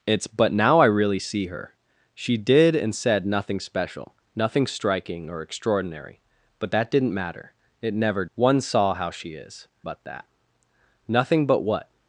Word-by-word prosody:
"It's 110 0 0
but 115 0 +1
now 110 +11 +5
I - - +9
really 105 -2 +2
see 100 -1 -4
her. 90 0 -12 0.4
She 120 -1 -2
did 150 +10 +5
and 110 -8 -2
said 100 -2 0
nothing 100 -1 -3
special, - - -7 0.2
nothing 115 +4 0
striking 85 -6 -4
or 85 -2 -8
extraordinary; 90 - -5 0.4
but - - -6
that 110 +2 0
didn't 130 -3 +2
matter 90 -4 -8 0.3
it 110 -1 -3
never: 105 -3 -1
one 130 +3 +3
saw 100 -6 +1
how 85 -2 -5
she 85 - -12
is. 80 - -16
But - - -12
that." - - -13 0.8
"Nothing 135 +7 +2
but - - +2
what?" - - -3
105 Hz, 165 wpm, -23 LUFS, 95-120 Hz, 0.8 s, I